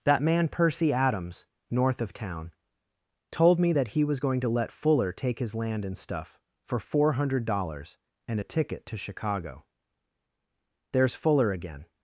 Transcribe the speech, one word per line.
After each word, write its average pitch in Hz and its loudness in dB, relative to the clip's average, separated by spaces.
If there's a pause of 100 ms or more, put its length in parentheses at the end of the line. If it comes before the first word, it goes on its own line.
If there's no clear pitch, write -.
That 143 4
man 165 2
Percy 165 2
Adams, 113 -2 (240)
north 127 0
of 110 -2
town, 82 -8 (800)
told 170 4
me 175 4
that 139 2
he 151 2
was 143 0
going 131 0
to 123 0
let 117 0
Fuller 127 2
take 123 -4
his 110 -4
land 110 -2
and 95 -4
stuff - -8 (240)
for 120 -4
four 147 2
hundred 131 0
dollars 87 -4 (300)
and 110 -2
a 101 -2
ticket - -4
to 110 -8
Chicago." 92 -6 (1300)
"There's 131 4
Fuller 139 2
again 85 -8 (180)